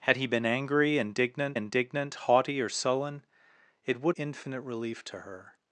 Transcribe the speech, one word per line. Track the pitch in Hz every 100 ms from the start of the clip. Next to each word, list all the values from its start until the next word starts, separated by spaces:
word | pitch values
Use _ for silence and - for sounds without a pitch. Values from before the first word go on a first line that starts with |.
Had | - 127
he |
been | 131 117 117
angry, | 123 139 147 147 147
indignant | 107 104 123 147 143
indignant, | 127 104 127 123 143 143
haughty, | - - 123 - 139
or | 110
sullen, | - 131 131 143 143 _ _ _ _ _ _
it | - 123
would | 151 175
infinite | 147 139 139 131
relief | 131 117 117 113
to | - 95
her. | 98 95 95 _ _